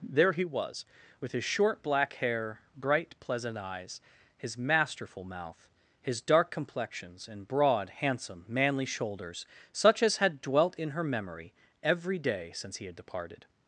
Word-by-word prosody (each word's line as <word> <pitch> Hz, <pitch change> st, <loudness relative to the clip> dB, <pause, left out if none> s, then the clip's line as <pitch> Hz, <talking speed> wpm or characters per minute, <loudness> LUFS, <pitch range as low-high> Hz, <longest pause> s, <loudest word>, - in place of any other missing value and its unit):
There 190 Hz, +2 st, +5 dB
he 185 Hz, +2 st, 0 dB
was, 175 Hz, -, -5 dB, 0.4 s
with -, -, -7 dB
his -, -, -2 dB
short 210 Hz, +1 st, +2 dB
black 140 Hz, -1 st, +2 dB
hair, 115 Hz, -3 st, -2 dB, 0.2 s
bright 145 Hz, +5 st, +1 dB
pleasant 120 Hz, -3 st, -4 dB
eyes, 95 Hz, -2 st, -9 dB, 0.4 s
his 120 Hz, -1 st, -7 dB
masterful 135 Hz, -7 st, +1 dB
mouth, 90 Hz, -3 st, -12 dB, 0.3 s
his 120 Hz, -3 st, -3 dB
dark 165 Hz, +4 st, +5 dB
complexions, 95 Hz, -, -7 dB
and 100 Hz, -3 st, -14 dB
broad, 135 Hz, -9 st, +3 dB
handsome, 95 Hz, -5 st, -3 dB
manly 135 Hz, +2 st, +2 dB
shoulders, 90 Hz, -8 st, -6 dB, 0.3 s
such 220 Hz, +3 st, +6 dB
as 215 Hz, -2 st, +5 dB
had 185 Hz, -9 st, +2 dB
dwelt 150 Hz, +6 st, +3 dB
in 160 Hz, -1 st, -4 dB
her 170 Hz, +4 st, -3 dB
memory 95 Hz, -, -5 dB, 0.3 s
every 175 Hz, +4 st, +1 dB
day 85 Hz, -, -3 dB
since 95 Hz, +3 st, -7 dB
he 100 Hz, -, -11 dB
had 90 Hz, -2 st, -13 dB
departed. -, -, -10 dB
130 Hz, 155 wpm, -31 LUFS, 100-160 Hz, 0.4 s, such